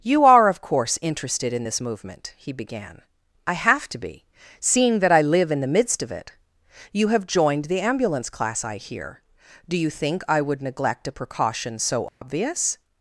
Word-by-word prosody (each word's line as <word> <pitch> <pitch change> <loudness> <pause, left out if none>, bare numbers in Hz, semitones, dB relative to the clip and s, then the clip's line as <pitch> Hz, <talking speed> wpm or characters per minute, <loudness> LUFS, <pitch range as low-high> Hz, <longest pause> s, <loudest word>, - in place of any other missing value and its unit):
"You 285 +5 +4
are, 245 -5 +10
of 190 - -4
course, 135 -6 0
interested 140 -5 -3
in 120 -1 -4
this 115 +2 -3
movement?" 105 -6 -10
he 140 - -11
began. 105 -7 -13 0.5
"I 175 - 0
have 240 - +3
to - - -9
be, - - -14 0.3
seeing 245 -3 +4
that 185 -2 +3
I 160 -2 +7
live 165 +2 +2
in 145 -2 -1
the 135 +2 -2
midst 240 +1 +2
of - - -10
it." - - -12 0.6
"You 215 +1 +1
have 225 -2 +1
joined 150 -5 +1
the 185 +4 -2
Ambulance 230 - -1
Class, 110 +1 -4
I 110 -3 -8
hear." - - -13 0.4
"Do 175 - -4
you 165 -3 0
think 155 +4 -4
I 155 0 +3
would 145 -1 -3
neglect 130 -1 -4
a - - -7
precaution 115 0 -5
so - - -1
obvious? 215 - -3
150 Hz, 190 wpm, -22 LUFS, 125-205 Hz, 0.6 s, are